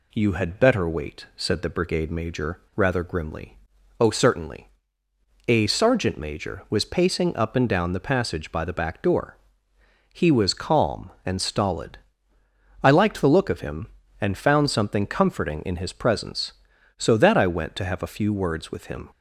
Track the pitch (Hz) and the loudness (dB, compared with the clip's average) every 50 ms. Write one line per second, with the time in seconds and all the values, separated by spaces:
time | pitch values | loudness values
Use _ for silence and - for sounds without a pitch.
0 | _ _ _ 117 104 104 87 82 95 85 87 - 127 131 117 101 87 85 80 80 | _ _ _ 0 0 0 0 0 -4 -6 0 4 4 4 4 4 -2 -2 -4 -4
1 | 67 50 - - - _ _ - - - 90 82 - - - 95 85 - 87 80 | -6 -8 -12 -16 -20 _ _ -10 -4 -4 -4 -2 -4 -4 -2 -4 -4 -2 -2 -4
2 | 80 78 82 82 82 85 - - 76 76 90 _ _ _ _ - 98 92 90 90 | -2 -4 -4 -6 -6 -8 -6 -6 -6 -6 -8 _ _ _ _ 2 2 2 2 0
3 | 85 - - 90 78 78 - - - - - - - _ _ _ _ _ _ _ | -4 -2 -4 -4 -4 -4 -10 -12 -14 -16 -20 -20 -20 _ _ _ _ _ _ _
4 | 117 107 - - - 123 - 85 80 69 60 - - _ _ _ _ _ _ _ | 2 2 4 4 2 2 2 2 -8 -10 -12 -16 -18 _ _ _ _ _ _ _
5 | _ _ _ _ _ _ _ _ _ - 120 113 107 101 - - 220 233 262 208 | _ _ _ _ _ _ _ _ _ 2 2 2 2 2 0 2 2 2 2 2
6 | - 110 - - 73 76 76 - - - 53 - - _ 110 104 - - - - | 0 -2 -4 -4 -10 -10 -10 -10 -10 -12 -12 -12 -8 _ -2 -2 -2 0 0 2
7 | 175 185 - - 180 175 - - 110 - - 127 127 107 104 90 87 87 90 92 | 2 2 2 0 -2 -2 0 -2 -4 0 0 0 0 2 2 0 0 -2 -2 -4
8 | - - 139 127 117 - - 78 76 - - 82 80 90 85 - 85 80 - - | -2 -2 0 0 0 -2 -6 -8 -8 -6 -6 -6 -4 -4 -4 -4 -4 -6 -6 -2
9 | - 180 170 101 - - - _ _ _ _ _ _ _ _ _ _ _ _ _ | 0 0 0 0 -2 -6 -16 _ _ _ _ _ _ _ _ _ _ _ _ _
10 | _ _ _ - 185 170 147 117 101 87 - - - - 160 147 98 73 60 52 | _ _ _ 2 2 4 4 4 2 0 -2 -6 -2 0 2 2 2 0 -4 -10
11 | 57 87 - _ _ - 92 92 - - - - 104 98 87 80 62 - - - | -14 -18 -20 _ _ -4 -4 -4 -4 -4 -2 0 0 0 -2 -4 -8 -12 -16 -20
12 | _ _ _ _ _ _ _ _ _ _ _ _ _ _ - - - 135 143 165 | _ _ _ _ _ _ _ _ _ _ _ _ _ _ -10 2 4 6 6 8
13 | 214 214 - - - 139 147 190 185 - 87 - - 73 76 80 113 - - _ | 6 4 2 2 4 6 6 4 4 2 -4 -4 -4 -8 -8 -8 -10 -12 -16 _
14 | _ _ _ - - 101 95 - - 143 147 151 147 139 - 120 104 101 - 104 | _ _ _ -4 -4 -4 -4 0 2 2 4 4 2 2 0 -2 -2 0 -2 -2
15 | 101 - - - 196 185 - - 87 78 - 76 - - 90 85 92 87 - _ | -2 -2 0 0 0 0 0 -4 -6 -4 -4 -6 -4 -6 -6 -4 -6 -10 -10 _
16 | - 127 104 - - 50 - - - - - _ _ _ _ _ _ _ _ _ | 0 0 0 0 -4 -10 -8 -8 -8 -8 -10 _ _ _ _ _ _ _ _ _
17 | - - 117 107 156 196 226 160 104 90 85 85 78 - - - 104 90 92 - | 2 2 4 6 6 4 6 4 2 2 0 -2 -4 -6 -6 -8 -6 -6 -4 -6
18 | - - - - 104 104 104 98 95 85 80 78 - - - - - - 64 62 | -6 -10 -6 -2 -2 -2 0 0 -2 -2 -2 -4 -6 -10 -12 -12 -10 -10 -12 -12
19 | 53 50 _ _ | -12 -16 _ _